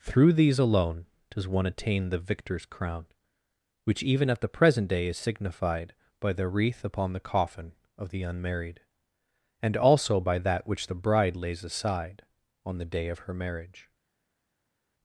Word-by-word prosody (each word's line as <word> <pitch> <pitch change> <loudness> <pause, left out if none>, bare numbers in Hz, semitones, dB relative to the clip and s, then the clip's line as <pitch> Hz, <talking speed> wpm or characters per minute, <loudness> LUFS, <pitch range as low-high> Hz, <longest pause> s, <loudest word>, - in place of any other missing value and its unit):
Through 150 +7 +7
these 155 -5 +6
alone 90 -10 +3 0.2
does 100 -2 -6
one 95 0 0
attain 95 0 -2
the 90 - -1
victor's 85 +1 -5
crown, 85 -1 -7 0.8
which 110 -2 0
even 135 0 +3
at 120 - -1
the - - -1
present 140 -12 +5
day 90 -2 0
is 85 - -3
signified 90 -6 -4 0.3
by 100 -2 0
the 95 0 -2
wreath 110 +5 0
upon 95 -2 -3
the 95 - -5
coffin 85 -3 -2 0.3
of 105 -3 -8
the 95 0 -6
unmarried, 85 -1 -6 0.8
and 110 -1 0
also 130 -5 +6
by 90 -1 0
that 90 -1 -1
which 100 -2 -4
the 95 - -6
bride 95 -1 +2
lays 85 -1 -6
aside 90 0 -4 0.4
on 95 -1 -7
the 85 - -7
day 85 0 -4
of 85 0 -7
her 90 - -10
marriage. 90 0 -9
95 Hz, 165 wpm, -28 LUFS, 85-105 Hz, 0.8 s, Through